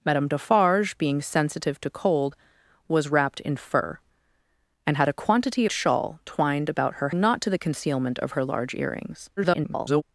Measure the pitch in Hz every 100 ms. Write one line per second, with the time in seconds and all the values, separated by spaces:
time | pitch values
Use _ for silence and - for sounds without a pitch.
0 | - 147 143 147 - 214 185 190 202 -
1 | 151 143 - 165 151 - - 139 143 -
2 | 196 156 139 - _ _ _ _ _ 160
3 | 143 147 139 - - 139 - 135 82 -
4 | _ _ _ _ _ _ _ _ - 147
5 | 143 - - 233 247 - 220 - 170 127
6 | - 160 - - 147 143 147 151 135 -
7 | 143 175 214 240 - 185 170 143 156 135
8 | 127 123 131 - 131 - 127 - 143 -
9 | - - - - 180 170 151 - - 147
10 | -